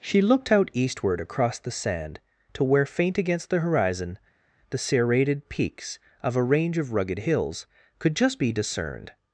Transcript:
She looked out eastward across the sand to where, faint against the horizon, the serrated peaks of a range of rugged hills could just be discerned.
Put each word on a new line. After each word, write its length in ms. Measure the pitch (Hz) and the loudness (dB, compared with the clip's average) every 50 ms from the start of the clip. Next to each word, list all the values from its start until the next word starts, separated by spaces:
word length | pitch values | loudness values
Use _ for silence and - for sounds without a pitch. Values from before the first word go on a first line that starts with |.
| - | -6
She 160 | - - 196 | 2 2 4
looked 320 | 196 208 254 262 - - | 6 6 4 2 4 2
out 200 | 220 202 190 - - | 2 4 2 0 0
eastward 480 | 123 127 131 - - - 98 90 85 | -2 -2 -2 -2 -2 0 0 0 0
across 380 | 82 - - - 123 117 - - | -4 -6 -2 0 0 0 0 -6
the 100 | _ 123 | _ -10
sand 500 | - - - 110 90 82 78 78 76 - _ _ _ _ _ _ _ | -10 -4 -4 -4 -4 -4 -6 -8 -10 -14 _ _ _ _ _ _ _
to 100 | - 143 | -2 2
where, 220 | 131 139 139 139 | 4 4 4 4
faint 320 | - - - 175 180 180 | 2 0 0 0 0 0
against 320 | - 180 180 175 170 - _ | 0 0 0 -2 -2 -2 _
the 120 | 185 175 | -2 0
horizon, 580 | 160 170 165 135 98 92 92 90 90 87 92 - _ _ _ _ _ _ _ _ _ _ | 0 2 2 2 2 2 0 -2 -6 -8 -8 -12 _ _ _ _ _ _ _ _ _ _
the 80 | - 131 | -8 -6
serrated 720 | - - 139 127 120 120 120 127 139 143 143 143 - _ | -2 0 2 2 4 4 4 2 2 2 0 -4 -6 _
peaks 520 | - - 123 82 _ - - - - - _ _ _ _ | -4 -4 -4 -4 _ -10 -14 -14 -14 -16 _ _ _ _
of 120 | - 123 120 | -6 -2 0
a 80 | 127 | 0
range 360 | 123 123 143 151 165 170 165 170 | 2 2 2 2 2 0 -2 -4
of 140 | 147 123 | -4 -2
rugged 280 | 110 104 95 92 92 101 | 0 -2 0 0 -4 -4
hills 460 | 104 160 160 120 78 71 82 - - _ _ _ _ _ _ _ | -2 0 0 0 0 -2 -6 -10 -14 _ _ _ _ _ _ _
could 160 | - 165 156 | -2 -2 2
just 240 | - 240 262 262 - | 2 0 0 2 0
be 120 | 147 117 | -2 0
discerned. 600 | 113 107 104 - - 101 82 76 65 55 53 - - _ _ _ | 0 -2 -4 -4 -4 -6 -6 -6 -8 -10 -14 -18 -20 _ _ _